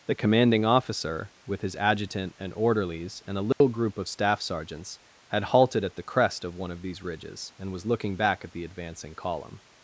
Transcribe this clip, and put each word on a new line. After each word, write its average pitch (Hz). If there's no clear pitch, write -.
The -
commanding 113
officer, 110
with 98
his 95
adjutant 101
and 95
orderlies 95
and 98
a 95
little 123
group 113
of 92
staff 104
sergeants, 80
had 104
halted 120
at 92
the 87
crest -
of 87
one 90
of 87
these 92
ridges -
and 95
was 90
looking 107
back 101
at 87
the 85
advancing 82
column. 85